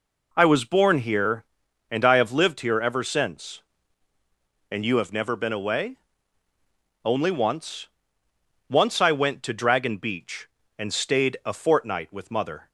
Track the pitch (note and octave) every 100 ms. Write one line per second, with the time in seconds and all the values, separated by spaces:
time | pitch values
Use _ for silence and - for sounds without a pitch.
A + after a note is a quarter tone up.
0 | _ _ _ - E3+ C#3+ A#2 F#3+ G3 D#3
1 | A#2 G#2 G2+ A2+ _ _ _ _ _ A2
2 | B2 B2+ A#2 C3+ F3+ C#3+ A#2+ A2 A#2+ B2
3 | A#2 D3+ A#2 D#2 - - _ _ _ _
4 | _ _ _ _ _ _ _ G2+ A2 B2
5 | G2+ G#2+ A2 A2+ A2+ G#2+ G2+ A#2+ G#3+ C4
6 | _ _ _ _ _ _ _ _ _ _
7 | A2+ C3 E3+ D#3+ A2 D3+ - - - _
8 | _ _ _ _ _ _ _ C3+ A3 -
9 | F3 C#3+ C#3+ - - A2 A#2+ B2+ B2+ G#2
10 | A2+ F2+ - - - _ _ - G#2 -
11 | - C3+ C3+ - A2+ - D#3+ D#3 A2 F2+
12 | - G2 - A2+ F2 D2+ -